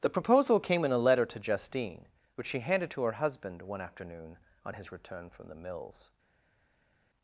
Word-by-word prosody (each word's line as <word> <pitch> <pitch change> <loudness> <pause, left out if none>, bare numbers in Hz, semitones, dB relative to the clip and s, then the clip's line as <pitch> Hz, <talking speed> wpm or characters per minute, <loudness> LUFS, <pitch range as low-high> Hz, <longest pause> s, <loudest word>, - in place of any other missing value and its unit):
The - - +2
proposal 235 +3 +4
came 175 -3 +1
in 140 - +1
a 125 - +3
letter 125 0 +4
to 115 - -12
Justine, 105 -1 -5 0.3
which - - -9
she 135 - -4
handed 180 +2 0
to 135 - -6
her 115 - +1
husband 110 - -5
one 95 +1 -9
afternoon 85 -2 -15 0.2
on - - -10
his - - -15
return 85 0 -14
from 85 - -21
the 75 - -16
mills. 90 +3 -13
115 Hz, 180 wpm, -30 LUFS, -, 0.3 s, proposal